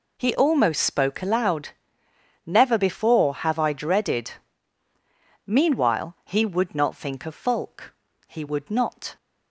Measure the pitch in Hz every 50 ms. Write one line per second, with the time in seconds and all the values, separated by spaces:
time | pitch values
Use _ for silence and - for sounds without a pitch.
0 | _ _ _ _ - 247 - - 269 302 330 302 226 254 233 - - - - 151
1 | 135 135 - - 185 190 214 240 240 202 165 151 147 - _ _ _ _ _ _
2 | _ _ _ _ _ _ _ _ _ 170 175 208 262 240 240 196 190 185 - -
3 | - 226 240 220 160 139 135 - - 160 151 160 156 151 147 131 147 156 180 208
4 | 214 180 135 120 117 - - - _ _ _ _ _ _ _ _ _ _ _ _
5 | _ _ _ _ _ _ _ _ _ - 202 262 330 339 262 160 127 120 117 87
6 | 92 170 - _ _ - - 214 220 208 165 175 185 175 - 147 147 - - -
7 | - 143 135 135 - 160 - - - 247 247 202 143 _ _ - - - _ _
8 | _ _ _ _ _ _ - 165 151 139 147 143 - _ 208 247 247 - _ _
9 | - - - _ _ _ _ _ _ _